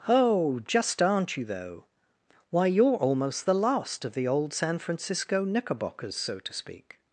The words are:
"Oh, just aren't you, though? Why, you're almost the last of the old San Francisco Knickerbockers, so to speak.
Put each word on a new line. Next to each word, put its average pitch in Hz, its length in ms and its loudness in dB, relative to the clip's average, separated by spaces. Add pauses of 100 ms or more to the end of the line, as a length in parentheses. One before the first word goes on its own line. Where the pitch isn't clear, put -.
"Oh, 208 540 4
just - 400 0
aren't 185 360 2
you, 127 80 -6
though? 90 400 -8 (640)
Why, 180 180 2
you're 226 280 6
almost 135 520 0
the 190 100 4
last 214 500 -2
of 110 100 -6
the 127 120 0
old 147 260 0
San 165 260 -2
Francisco 190 680 -4
Knickerbockers, 120 720 -4
so 98 220 -8
to - 140 -14
speak. - 460 -14 (140)